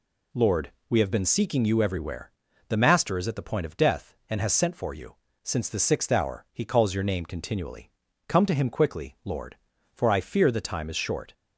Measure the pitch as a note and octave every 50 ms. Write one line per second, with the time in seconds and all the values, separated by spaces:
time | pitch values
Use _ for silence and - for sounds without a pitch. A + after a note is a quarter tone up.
0 | _ _ _ _ _ _ _ A#2+ A#2 G#2 F2+ D#2+ D2+ - _ _ _ _ A#2+ A2+
1 | G#2 F#2+ G2+ G#2 F#2+ - - - G#3 - - C3+ A#2 G#2+ A2+ A2+ G#2+ G2 F#2+ E2+
2 | D2 D2 B1+ A#1+ - - _ _ _ _ _ _ _ _ A2+ G#2+ A#2 C3+ F3 E3+
3 | - - F#2+ F2+ F2+ A2 G#2+ - - - - G2+ E2 D#2 - - D#3 C#3+ G2 D2+
4 | - - _ _ _ _ A2 G2+ G#2+ G#2+ - - F3 E3+ - - - D#2 C#2 D#2
5 | B1 A1 - _ _ _ _ _ _ - - B2+ G#2+ - - G2+ - - D#3 -
6 | - - B2+ G#2 D2+ C2+ A#1+ - _ _ _ - A#2 - - A#2+ A2 G2 F2+ G2
7 | F#2+ G2+ F#2+ F2 E2 - F#2+ E2+ - - A2+ G2 E2 B1 B1 A1 - _ _ _
8 | _ _ _ _ _ - - E3+ G3+ F#3 E3 C3+ C#3 A#2+ - - D#3 - - E2
9 | C#2+ C2+ - _ _ G2 E2 C#2 A#1+ - - _ _ _ _ _ _ _ _ -
10 | B2 A2+ G2+ G2 F#2 - - G3+ F#3+ C#3 A#2 A2 - - F#2 F2 D#2+ D#2+ D#2+ -
11 | - - F#2+ C#2 - - _ _ _ _ _